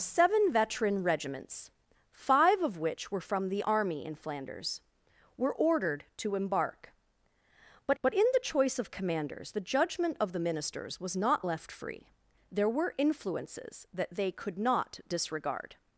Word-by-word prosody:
Seven 380 +3 +5
veteran 220 -4 +2
regiments, 145 -6 -2 0.4
five 330 +8 +6
of 220 - -1
which 160 +4 -3
were 195 -2 -2
from 190 +2 -2
the 200 +2 -1
army 205 -9 +1
in 155 -1 -8
Flanders, 145 -3 -6 0.6
were 265 +2 +1
ordered 180 - +1
to 210 -2 -2
embark. 195 0 -2 0.9
But 275 - +2
but 260 - +2
in 405 - +5
the - - +5
choice 270 - +2
of 245 - -3
commanders 165 -6 -4
the 210 - -2
judgment 320 - +1
of 210 -4 0
the 180 - -3
ministers 165 -3 -3
was 185 +1 -4
not 245 +5 +3
left 165 -3 -4
free; - - -11 0.4
there 205 +1 +2
were 310 +9 0
influences 310 - -3
that 180 -1 -4
they 195 0 0
could 195 +1 -8
not 245 +3 +1
disregard. 160 -3 -3
205 Hz, 150 wpm, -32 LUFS, 175-280 Hz, 0.9 s, five